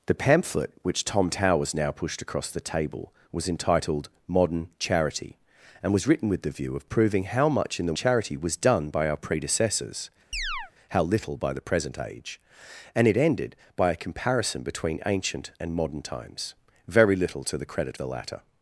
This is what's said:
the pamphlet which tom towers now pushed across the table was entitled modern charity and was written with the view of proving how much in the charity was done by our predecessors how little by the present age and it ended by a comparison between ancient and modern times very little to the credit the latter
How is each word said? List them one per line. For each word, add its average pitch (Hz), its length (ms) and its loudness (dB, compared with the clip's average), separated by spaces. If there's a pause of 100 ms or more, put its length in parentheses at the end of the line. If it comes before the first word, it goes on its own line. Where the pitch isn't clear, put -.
the - 80 4
pamphlet 135 560 2 (100)
which - 240 -2
tom 98 240 2
towers 85 460 2
now 73 160 0
pushed - 320 -6
across - 260 -6
the - 100 -6
table 73 540 -4 (180)
was 85 160 -4
entitled 82 600 2 (180)
modern 85 420 2 (100)
charity - 580 -2 (460)
and 95 100 2
was 98 140 2
written 127 200 2
with 92 140 0
the 78 80 -4
view 65 260 -6
of - 140 -10
proving 104 360 2
how 127 240 2
much 120 300 -2
in 90 60 -2
the 82 100 0
charity 117 420 0
was 80 180 -2
done 87 360 2
by 78 180 2
our 76 80 0
predecessors - 920 -2 (800)
how 90 140 2
little 87 340 -2
by 73 160 -2
the 67 160 -10
present 76 300 -2
age 58 420 -10 (540)
and 117 120 6
it 101 100 6
ended 123 380 0 (200)
by 90 160 4
a 82 100 -4
comparison 104 640 -2
between 80 420 -4
ancient 95 540 -2
and 85 160 -4
modern 76 260 -2
times - 540 -10 (320)
very 101 280 8
little 85 280 -2
to - 120 -4
the 71 160 -6
credit 65 280 -4
the 67 80 -6
latter 64 380 -8 (200)